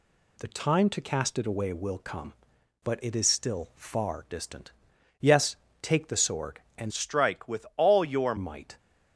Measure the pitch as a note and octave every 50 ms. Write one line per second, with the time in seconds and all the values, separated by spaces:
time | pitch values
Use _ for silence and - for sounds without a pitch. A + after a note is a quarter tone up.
0 | _ _ _ _ _ _ _ - - G#2 - - - D3 D#3 F3+ G3+ G3+ - -
1 | - - - A2 A2+ - - C3 G#2+ A2 G2 G2 G2+ F#2+ F2+ E2+ F#2+ G2 F#2 F#2
2 | _ - - F2 - - - _ _ _ _ _ _ _ _ _ _ A#2 A#2 -
3 | - A#2+ G#2+ A#2 G#2+ - - - - B2+ G#2+ F2 D#2+ - _ - - - - A#2
4 | G#2+ F#2+ D#2 D#2 D#2 _ F2 E2 - - - - - - _ _ _ _ _ _
5 | _ _ _ _ - C#3 D3 C#3+ - - - _ _ _ _ _ - - D#3+ D#3
6 | D#3 - A#2 - - - G2 D#2+ D#2 D2 - - _ _ _ - A2+ A2 - -
7 | - - - D3 C#3 A2+ F2+ - - - A2+ A2 - - _ - D#3+ F#3+ G#3 G3+
8 | F3 D3 C3+ C3+ C3 B2 A2+ G2+ F#2+ E2+ D2+ C#2+ - - - _ _ _ _ _
9 | _ _ _